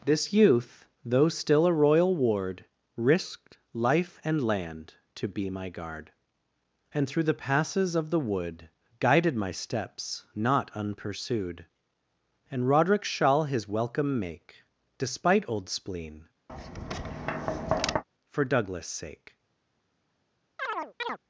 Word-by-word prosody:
This 155 +2 +2
youth, 125 - +5 0.2
though 130 +6 +5
still 155 0 +4
a 175 - +4
royal 160 +4 +5
ward, 100 - -1 0.3
Risked 145 +10 +1 0.2
life 155 +10 +1
and 155 -4 0
land 85 -7 -4 0.2
to - - -4
be 100 -2 -5
my 95 0 -7
guard, 80 -3 -11 0.8
And 145 -2 0
through 150 +5 0
the 155 -1 +2
passes 160 +7 0
of 160 -1 0
the 170 - +2
wood 85 - -4 0.3
Guided 170 -3 +5
my 100 -4 -2
steps, - - -6
not 125 +6 +1
unpursued; 100 -3 -5 0.8
And 125 -2 -2
Roderick 170 +9 +5
shall 140 +4 +3
his 130 -8 -3
welcome 120 +6 -1
make, 85 -6 -10 0.3
Despite 175 - +2
old 105 -6 -5
spleen, 80 -5 -7 2.0
for 145 - -1
Douglas' 100 - -1
sake. - - -10
125 Hz, 110 wpm, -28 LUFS, 95-155 Hz, 2.0 s, youth